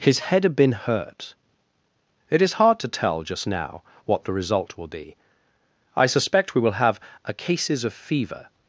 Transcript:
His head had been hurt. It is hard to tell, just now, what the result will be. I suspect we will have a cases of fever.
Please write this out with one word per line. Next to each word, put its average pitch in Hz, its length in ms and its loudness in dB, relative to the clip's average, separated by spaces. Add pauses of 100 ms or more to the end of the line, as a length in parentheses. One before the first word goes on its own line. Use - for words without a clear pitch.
His 139 160 4
head 185 260 0
had 175 120 0
been 135 160 6
hurt. - 640 -6 (960)
It 160 100 2
is 190 120 2
hard 226 260 4
to - 80 -8
tell, 87 340 -2
just 87 240 -8
now, 85 380 -4 (220)
what - 180 -2
the 95 100 -6
result 95 420 -2
will 82 120 -12
be. 78 280 -14 (800)
I 131 120 4
suspect - 480 0
we 123 80 4
will 107 180 0
have 117 220 2 (240)
a - 80 -8
cases 156 500 -4
of 110 80 -4
fever. - 560 -6 (200)